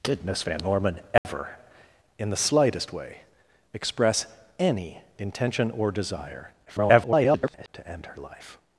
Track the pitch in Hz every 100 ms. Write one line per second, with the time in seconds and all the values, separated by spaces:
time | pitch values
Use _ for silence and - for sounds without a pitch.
0 | - 139 95 95 - 80 90 98 98 87
1 | - - - 71 - - - - - _
2 | _ - 104 95 - 151 135 90 - 82
3 | 65 - - _ _ _ _ 107 - -
4 | 113 107 - - _ - 180 107 82 -
5 | - - 101 - 123 113 113 113 107 98
6 | 92 82 71 65 - _ - - 104 117
7 | 120 156 113 98 - - - - - 85
8 | 80 - 71 - - - _